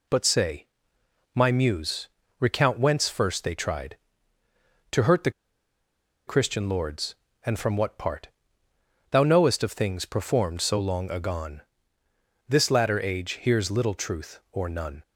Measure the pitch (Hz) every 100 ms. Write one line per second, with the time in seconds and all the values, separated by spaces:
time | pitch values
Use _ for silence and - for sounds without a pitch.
0 | _ 127 - 127 87 73 _ _ _ _
1 | _ _ _ 123 127 123 131 87 78 -
2 | - _ _ _ 123 - 139 117 139 147
3 | - - 98 - - 82 - 76 67 -
4 | _ _ _ _ _ _ _ _ _ -
5 | 117 175 139 - _ _ _ _ _ _
6 | _ _ - 139 123 110 98 95 78 76
7 | - - _ _ - 110 113 104 107 -
8 | - 71 - _ _ _ _ _ _ _
9 | _ 135 147 165 160 - 110 - 104 92
10 | - 107 - 131 92 85 - 101 98 90
11 | 92 87 90 85 78 73 _ _ _ _
12 | _ _ _ _ - 147 - 127 113 104
13 | 101 92 90 - 127 117 92 104 117 95
14 | - 87 - - _ 98 87 82 78 73
15 | _